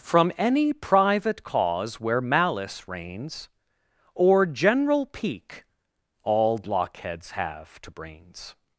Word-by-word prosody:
From 170 +1 +3
any 290 +6 +2
private 205 -4 +2
cause 100 +7 -2
where 115 +2 0
malice 125 - -1
reigns, 90 - -11 0.7
Or 190 +2 +6
general 260 - +2
pique 185 - -9 0.6
all 110 +1 +2
blockheads 90 -3 -6
have - - -8
to - - -17
brains." 80 +2 -16
150 Hz, 100 wpm, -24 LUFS, -, 0.7 s, Or